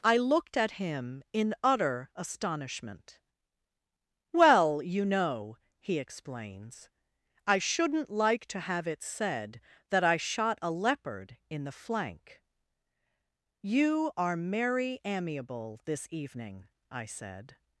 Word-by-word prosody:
I 230 +2 +7
looked 280 +5 +2
at 220 -2 +3
him 135 -8 -6
in 215 0 +1
utter 140 - +2
astonishment. 155 -5 -7 1.1
"Well, 255 - +8
you 190 +4 -2
know," 165 - -1 0.2
he 180 -6 -2
explains, 115 -5 -12 0.6
"I 200 -1 +5
shouldn't 315 - +1
like 215 +3 +2
to 195 - -6
have 175 -1 -3
it 160 -2 -4
said 120 - -4 0.3
that 190 -2 +4
I 170 0 +6
shot 220 +6 0
a 170 - -2
leopard 165 - -2
in 150 -2 -7
the 140 - -8
flank." 230 - -7 1.2
"You 300 +8 +2
are 175 0 +1
merry 245 +8 -1
amiable 135 - -6
this 155 -3 -5
evening," 120 - -10 0.2
I 125 -3 -8
said. 100 -3 -13
175 Hz, 120 wpm, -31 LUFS, -, 1.2 s, Well